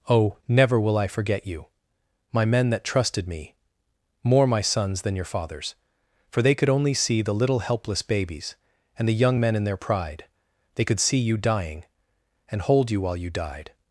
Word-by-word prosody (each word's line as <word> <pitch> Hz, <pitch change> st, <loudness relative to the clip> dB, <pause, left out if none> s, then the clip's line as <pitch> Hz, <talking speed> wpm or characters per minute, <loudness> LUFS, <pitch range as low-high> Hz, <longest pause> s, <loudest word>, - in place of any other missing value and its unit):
Oh, 110 Hz, -4 st, +3 dB
never 125 Hz, -1 st, +5 dB
will 105 Hz, 0 st, +1 dB
I 100 Hz, -2 st, 0 dB
forget 100 Hz, +1 st, -3 dB
you, 80 Hz, -5 st, -10 dB, 0.7 s
My 110 Hz, -1 st, +2 dB
men 125 Hz, +2 st, +3 dB
that 115 Hz, -3 st, -2 dB
trusted 105 Hz, -7 st, 0 dB
me. 80 Hz, -3 st, -11 dB, 0.7 s
More 130 Hz, +2 st, +5 dB
my 115 Hz, -4 st, +1 dB
sons 95 Hz, -2 st, 0 dB
than 100 Hz, -3 st, -3 dB
your 90 Hz, -, -5 dB
fathers'. -, -, -7 dB, 0.6 s
For 120 Hz, -, 0 dB
they 135 Hz, +2 st, +5 dB
could 145 Hz, 0 st, 0 dB
only 140 Hz, +1 st, +2 dB
see 115 Hz, -3 st, +2 dB
The 105 Hz, -1 st, -2 dB
little 125 Hz, +2 st, +1 dB
helpless 110 Hz, -3 st, -3 dB
babies 95 Hz, -8 st, -4 dB, 0.4 s
And 115 Hz, 0 st, -1 dB
the 110 Hz, -, +2 dB
young 125 Hz, +1 st, +3 dB
men 115 Hz, -1 st, +2 dB
in 105 Hz, -, -1 dB
their 100 Hz, -2 st, -2 dB
pride. 90 Hz, -8 st, -4 dB, 0.5 s
They 115 Hz, -, 0 dB
could 110 Hz, -3 st, -1 dB
see 135 Hz, -, +4 dB
you 115 Hz, -3 st, +1 dB
dying. 95 Hz, -7 st, -3 dB, 0.7 s
And 105 Hz, -, -4 dB
hold 135 Hz, +2 st, +3 dB
you 100 Hz, -2 st, -1 dB
while 90 Hz, -2 st, -3 dB
you 90 Hz, 0 st, -8 dB
died. 75 Hz, -3 st, -8 dB
110 Hz, 190 wpm, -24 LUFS, 95-120 Hz, 0.7 s, never